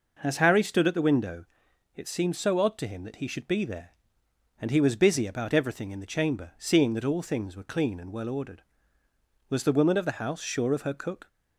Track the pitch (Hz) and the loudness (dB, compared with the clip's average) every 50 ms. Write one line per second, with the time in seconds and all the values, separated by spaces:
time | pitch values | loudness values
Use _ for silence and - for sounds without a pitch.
0 | _ _ _ - - 143 135 - 160 170 185 208 202 - - 185 165 175 175 175 | _ _ _ -6 -4 -4 0 4 4 6 6 6 2 2 2 2 2 4 2 2
1 | 151 156 147 127 101 92 85 85 87 _ _ _ _ _ _ _ _ _ _ - | 4 4 4 4 2 -2 -8 -10 -14 _ _ _ _ _ _ _ _ _ _ -14
2 | - - - - 180 175 165 - - 208 185 180 190 220 214 - 135 104 98 90 | -12 -8 -4 -2 -2 -2 -2 -2 -2 0 2 2 0 0 0 -4 -8 -8 -8 -10
3 | 90 110 - - 139 123 - 139 - - 180 208 202 127 95 85 85 - _ _ | -12 -12 -8 -8 -8 -6 -6 -8 -4 -2 -2 -2 -2 -4 -6 -10 -12 -16 _ _
4 | _ _ _ _ _ _ _ _ _ _ _ _ 113 117 135 156 143 135 117 107 | _ _ _ _ _ _ _ _ _ _ _ _ -6 0 2 4 4 4 4 4
5 | 180 202 165 139 110 98 95 120 117 110 147 156 139 127 - - 110 98 98 98 | 4 4 4 2 -2 -2 -4 -6 -4 2 2 2 2 0 -6 -8 -10 -8 -8 -10
6 | 98 - - 160 156 156 135 101 90 82 _ _ - - - 165 147 117 113 113 | -10 -6 -2 -2 0 0 -2 -4 -8 -14 _ _ -2 4 6 6 6 6 2 0
7 | 113 139 151 175 165 - 160 120 104 95 90 98 95 - - 165 156 123 95 87 | -2 -2 -2 -2 -4 -4 -4 -4 -4 -6 -10 -14 -14 -6 -2 -2 -2 -2 -2 -6
8 | 87 92 98 113 113 117 131 139 135 - 92 - _ _ _ _ _ _ _ _ | -10 -10 -8 -8 -6 -6 -6 -6 -8 -10 -14 -20 _ _ _ _ _ _ _ _
9 | _ _ _ _ _ _ _ _ _ _ 131 131 - 151 131 143 151 165 185 202 | _ _ _ _ _ _ _ _ _ _ -4 0 2 2 4 4 4 4 2 2
10 | 185 165 120 - 110 120 160 - - - - 143 120 127 143 143 - 143 143 _ | -2 -4 -6 -4 -6 -6 -6 -6 -8 -6 -2 -2 0 0 0 -2 -2 -6 -8 _
11 | - 170 185 _ - _ _ _ _ _ _ | -8 -8 -8 _ -16 _ _ _ _ _ _